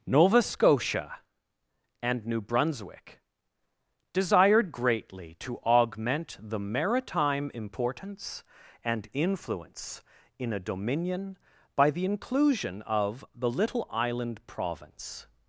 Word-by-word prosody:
Nova 185 Hz, -, +7 dB
Scotia 145 Hz, -, +2 dB, 0.8 s
and 120 Hz, -2 st, -1 dB
New 115 Hz, 0 st, -2 dB
Brunswick 120 Hz, -, -3 dB, 0.9 s
desired 190 Hz, +1 st, +6 dB
greatly 110 Hz, -9 st, -2 dB
to 125 Hz, -1 st, -7 dB
augment 120 Hz, +5 st, +2 dB
the 110 Hz, 0 st, -6 dB
maritime 145 Hz, -, 0 dB
importance 125 Hz, -, -6 dB, 0.4 s
and 115 Hz, -2 st, -3 dB
influence 155 Hz, -, -4 dB, 0.4 s
in 120 Hz, -4 st, -3 dB
a 100 Hz, -, -2 dB
Dominion 175 Hz, -, -3 dB, 0.4 s
by 140 Hz, +1 st, +7 dB
the 175 Hz, +5 st, -2 dB
inclusion 215 Hz, -, +1 dB
of 105 Hz, +4 st, -1 dB
the 120 Hz, 0 st, 0 dB
little 225 Hz, -, -1 dB
island 120 Hz, -1 st, -2 dB
province. -, -, -8 dB
125 Hz, 95 wpm, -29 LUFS, 110-180 Hz, 0.9 s, Nova